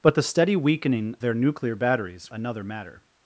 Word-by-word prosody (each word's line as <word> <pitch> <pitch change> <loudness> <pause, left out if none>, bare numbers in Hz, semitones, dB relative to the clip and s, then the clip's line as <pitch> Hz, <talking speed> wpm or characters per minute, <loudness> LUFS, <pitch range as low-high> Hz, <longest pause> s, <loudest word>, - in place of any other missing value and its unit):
But 155 -1 +6
the 150 - +3
steady 170 +7 +3
weakening 140 - +1
their 120 -1 -1
nuclear 130 -1 0
batteries 105 -7 -2
another 110 -1 -7
matter. 105 -1 -11
120 Hz, 165 wpm, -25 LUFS, 110-150 Hz, -, But